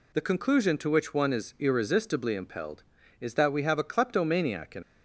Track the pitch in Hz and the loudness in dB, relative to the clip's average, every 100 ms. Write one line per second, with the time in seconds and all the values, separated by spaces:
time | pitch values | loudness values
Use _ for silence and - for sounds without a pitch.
0 | _ - - 185 - 277 190 147 151 156 | _ -6 -2 -2 2 2 2 0 2 0
1 | - 147 139 123 98 _ 143 127 107 190 | 2 0 0 0 -4 _ 0 2 2 0
2 | 110 139 117 101 90 - 78 76 _ _ | 0 -2 -2 -4 -6 -10 -10 -12 _ _
3 | - _ 120 - 147 147 147 151 151 - | -20 _ -4 0 2 2 0 -2 0 0
4 | 247 202 160 175 156 92 78 98 - _ | 0 0 2 0 0 -4 -8 -14 -16 _